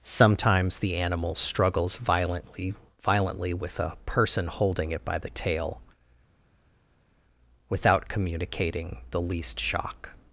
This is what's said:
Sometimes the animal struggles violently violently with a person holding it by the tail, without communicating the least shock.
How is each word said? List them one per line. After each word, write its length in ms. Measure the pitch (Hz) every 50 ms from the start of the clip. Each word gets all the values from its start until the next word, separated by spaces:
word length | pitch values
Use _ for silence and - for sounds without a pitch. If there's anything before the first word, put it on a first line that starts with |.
| _
Sometimes 760 | - - - 117 107 104 - - 113 98 92 92 92 - -
the 160 | - 95 87
animal 400 | 85 90 87 87 82 85 85 82
struggles 600 | - - - - - 98 92 92 90 85 90 -
violently 760 | - 120 - 87 90 90 85 87 87 - - - - 92 95 104 - - _ _ _ -
violently 500 | - 101 104 98 90 - - 90 90 87
with 260 | 92 - 73 - -
a 160 | 82 82 - - -
person 420 | - - 127 113 - - 107 90
holding 440 | 82 - - 107 98 90 - 80 80
it 120 | 82 - -
by 140 | 82 85
the 120 | 85 - -
tail, 520 | - - - 92 80 80 80 80 85 - - - - _ _ _ _ _ _ _ _ _ _ _ _ _ _ _ _ _ _ _ _ _ _ _ _ _ _ _ _ _ _ _ _ _ _ _
without 400 | 101 - - 101 95 87 - -
communicating 920 | - 107 95 87 85 82 90 - - - 95 82 82 82 82 82 - - - -
the 100 | - 87
least 400 | 87 87 90 85 82 - - -
shock. 540 | - - - - - - - - - - - - _ _